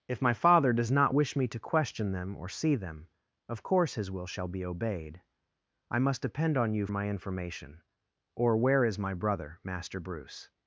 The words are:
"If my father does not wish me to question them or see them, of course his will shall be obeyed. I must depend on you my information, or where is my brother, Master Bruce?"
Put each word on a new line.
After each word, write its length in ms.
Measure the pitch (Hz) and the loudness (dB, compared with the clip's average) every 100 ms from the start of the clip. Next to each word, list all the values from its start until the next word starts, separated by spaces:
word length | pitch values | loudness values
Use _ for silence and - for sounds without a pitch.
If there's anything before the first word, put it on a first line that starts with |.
| - | -6
"If 140 | 123 | 0
my 120 | 127 | 2
father 400 | 117 170 175 139 | 4 6 6 6
does 180 | 117 113 | 2 2
not 240 | 139 143 | 4 4
wish 220 | 139 147 | 4 2
me 120 | 139 127 | 0 -2
to 100 | 117 | -4
question 520 | - 160 139 - 104 | 0 0 0 -2 -2
them 240 | 92 90 | -2 -4
or 140 | 101 90 | -6 -10
see 260 | - 156 | -2 0
them, 340 | 131 90 78 82 _ _ _ - | 0 -2 -10 -16 _ _ _ -10
of 160 | 117 | -10
course 320 | - 185 170 | 0 2 2
his 160 | - 95 | -2 -4
will 160 | 95 90 | -6 -6
shall 200 | - 90 | -6 -4
be 180 | 92 | -4
obeyed. 560 | 90 87 113 92 78 80 _ _ _ _ _ _ _ | -4 -4 -4 -4 -8 -14 _ _ _ _ _ _ _
I 80 | 117 | 0
must 220 | 135 131 | 0 0
depend 360 | 123 - 160 143 | -4 0 0 2
on 160 | 113 | 2
you 140 | 107 101 | 0 0
my 180 | 101 101 | -2 -2
information, 760 | 101 101 92 87 - 69 80 _ _ _ _ _ - | -4 -4 -4 -6 -8 -14 -18 _ _ _ _ _ 0
or 220 | 120 113 | 2 4
where 260 | 127 139 | 4 4
is 140 | 117 98 | 4 2
my 160 | 98 | -2
brother, 460 | 90 104 95 76 80 | 0 0 0 -4 -10
Master 360 | 95 92 - 95 | -6 -6 -6 -8
Bruce?" 500 | 85 82 67 - - _ | -6 -8 -10 -16 -18 _